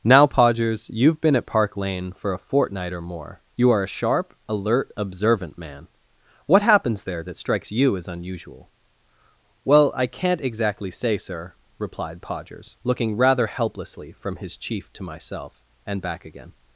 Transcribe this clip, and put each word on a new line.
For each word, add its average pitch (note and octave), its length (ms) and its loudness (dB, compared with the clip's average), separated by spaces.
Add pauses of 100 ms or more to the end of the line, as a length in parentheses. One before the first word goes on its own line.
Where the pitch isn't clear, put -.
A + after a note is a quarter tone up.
'Now, C3+ 220 10
Podgers, A#2 640 2
you've C3 300 4
been D3+ 140 4
at A#2+ 100 0
Park G#2+ 320 0
Lane F#2 340 -2
for F#2+ 220 -4
a F2 60 -6
fortnight F#2+ 520 -2
or F2 100 -6
more. E2+ 380 -10 (180)
You B2 120 4
are G#2 140 4
a - 140 -6
sharp, C3+ 360 -2 (140)
alert, A2 480 0
observant F#2+ 640 0
man. D2+ 320 -14 (560)
What F#3+ 160 6
happens G3+ 420 2
there E2+ 220 -6
that E2+ 100 -10
strikes - 380 -4
you A#2 240 2
as F2 100 -8
unusual?' F2 600 -10 (960)
'Well, D3 280 6
I B2+ 140 0
can't F3+ 320 -2
exactly G#2+ 500 -2
say, A2 280 -2
sir,' F2+ 360 -8 (260)
replied F2+ 420 -6
Podgers, - 640 -10
looking A#2 320 0
rather B2+ 300 4
helplessly F#2+ 680 -6
from F#2 240 -6
his F#2 180 -10
chief - 380 -6
to - 100 -12
myself, D#2 560 -10 (280)
and G2+ 160 -4
back E2+ 240 -8
again. D#2+ 260 -16 (220)